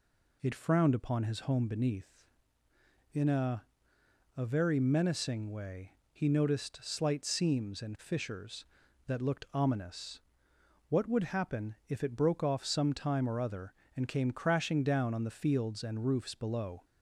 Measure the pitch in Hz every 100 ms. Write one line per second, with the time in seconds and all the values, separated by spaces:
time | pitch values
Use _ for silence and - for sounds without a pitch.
0 | _ _ _ _ 131 - - 165 160 123
1 | - 120 110 110 - 131 113 107 127 98
2 | - _ _ _ _ _ _ _ _ _
3 | _ 147 147 139 127 117 _ _ _ _
4 | _ _ _ - 120 147 170 147 131 147
5 | 175 147 - 113 107 104 98 92 95 _
6 | _ - 147 147 147 143 - - - -
7 | 151 147 - - 170 131 104 98 113 107
8 | - 165 - 98 98 - - _ _ _
9 | - 127 131 135 - 139 139 110 87 -
10 | - - _ _ _ _ _ _ _ 156
11 | 220 233 170 190 180 117 107 110 _ 139
12 | 139 120 151 170 151 135 - - 147 139
13 | 147 139 127 117 123 98 95 _ _ -
14 | 127 143 127 - 165 165 - 156 135 139
15 | 120 113 113 - 151 135 113 107 113 110
16 | 123 131 - - 110 117 101 90 _ _